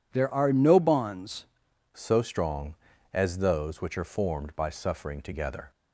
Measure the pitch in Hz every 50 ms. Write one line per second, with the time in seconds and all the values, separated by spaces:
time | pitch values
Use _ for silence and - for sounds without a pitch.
0 | _ _ _ 131 131 131 127 135 143 139 135 131 135 151 175 190 165 - - 135
1 | 117 104 98 92 95 104 - - - _ _ _ _ _ _ _ _ _ _ -
2 | - - 113 117 117 - - - 87 78 73 73 71 78 80 _ _ _ _ _
3 | _ _ - 92 98 92 87 95 95 95 85 76 76 78 80 - - 85 - 92
4 | 85 - - - 101 90 80 73 76 76 - - 78 78 - - - 95 87 -
5 | - 76 73 73 - - 87 78 73 69 65 - - - _ _ _ _